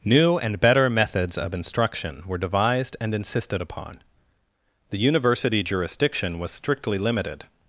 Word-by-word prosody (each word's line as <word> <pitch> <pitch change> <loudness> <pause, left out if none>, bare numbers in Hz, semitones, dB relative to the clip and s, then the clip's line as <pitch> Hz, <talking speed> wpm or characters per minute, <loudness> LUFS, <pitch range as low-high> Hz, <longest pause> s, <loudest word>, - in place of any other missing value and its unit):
New 165 +10 +5
and 110 -6 -4
better 130 +3 +6
methods 100 -6 0
of - - -4
instruction 75 +3 -3
were 95 -1 -5
devised 115 +8 0
and 110 -1 -4
insisted 105 -2 -3
upon. - - -11 0.9
The 100 - -4
University 120 -3 +3
jurisdiction 95 - -2
was 85 - -5
strictly 135 -8 -2
limited. 115 +4 -3
110 Hz, 135 wpm, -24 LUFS, 95-130 Hz, 0.9 s, better